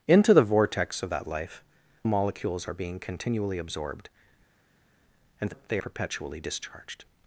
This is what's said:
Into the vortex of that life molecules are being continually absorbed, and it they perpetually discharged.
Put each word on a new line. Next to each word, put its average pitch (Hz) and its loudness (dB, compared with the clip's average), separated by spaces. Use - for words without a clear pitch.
Into 208 8
the 165 10
vortex 104 2
of 87 -6
that 80 -4
life 78 -8
molecules 101 -2
are 87 -6
being 90 -8
continually 101 -4
absorbed, 82 -8
and 104 -6
it - -12
they 107 -2
perpetually 82 -8
discharged. - -12